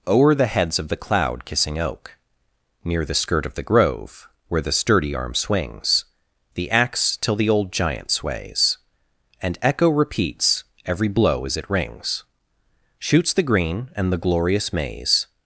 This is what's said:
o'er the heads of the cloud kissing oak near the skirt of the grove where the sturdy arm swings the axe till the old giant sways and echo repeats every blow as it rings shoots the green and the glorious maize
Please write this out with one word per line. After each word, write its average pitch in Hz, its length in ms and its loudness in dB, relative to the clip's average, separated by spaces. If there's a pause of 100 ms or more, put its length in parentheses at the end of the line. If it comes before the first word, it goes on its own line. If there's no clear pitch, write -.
o'er 135 260 6
the 135 140 2
heads 90 320 0
of 80 80 -6
the - 100 -4
cloud 71 480 -2
kissing - 320 -4
oak - 400 -6 (680)
near 85 220 -2
the 76 80 -6
skirt 80 320 -2
of - 80 -6
the - 80 -6
grove 69 640 0 (200)
where 80 140 0
the 71 100 -4
sturdy 76 420 2
arm 64 220 -6
swings 64 720 -2 (500)
the 90 160 -4
axe - 460 0
till - 180 -2
the 107 140 0
old 104 220 2
giant 69 380 -2
sways 52 680 -2 (640)
and 90 200 -2
echo 147 280 2
repeats - 760 0 (240)
every 92 200 0
blow 92 380 2
as 69 100 -4
it - 140 -8
rings 58 540 -4 (760)
shoots - 340 2
the 190 120 2
green 104 520 0
and 95 160 0
the 92 60 0
glorious 87 560 0
maize 64 540 -2 (180)